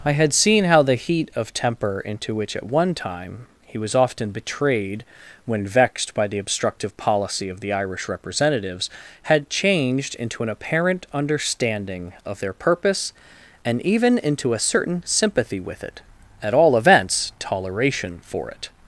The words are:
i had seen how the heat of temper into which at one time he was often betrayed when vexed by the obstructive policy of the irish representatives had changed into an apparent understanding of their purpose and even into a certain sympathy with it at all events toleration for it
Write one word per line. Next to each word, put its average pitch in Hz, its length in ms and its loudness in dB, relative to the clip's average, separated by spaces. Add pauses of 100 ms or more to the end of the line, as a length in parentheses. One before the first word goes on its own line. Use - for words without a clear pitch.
i 147 100 2
had 151 200 4
seen 214 300 4
how 170 180 6
the 135 140 4
heat 160 400 -2
of 113 180 -4
temper 110 500 -2
into 107 300 -6
which 107 220 -4
at - 100 -6
one 165 300 0
time 92 500 -10 (220)
he - 100 -10
was 107 160 -4
often 123 380 2
betrayed 107 720 -2 (420)
when 107 220 -2
vexed 120 480 2
by 107 100 2
the 101 140 -4
obstructive - 580 -4
policy 101 520 -2
of 92 100 -10
the 101 120 -4
irish 98 380 -4
representatives 95 800 -2 (340)
had 151 260 2
changed 139 680 0
into - 260 -6
an 117 80 -2
apparent 175 640 -2
understanding 107 1000 -4 (120)
of 101 160 -8
their 95 140 -4
purpose - 600 0 (520)
and 120 180 -2
even 233 360 2
into 143 340 0
a 110 80 0
certain 175 440 0
sympathy 123 540 0
with 90 240 -10
it - 180 -12 (400)
at 107 140 0
all 147 220 6
events 117 640 4
toleration 95 840 -4
for 71 260 -8
it - 180 -14 (180)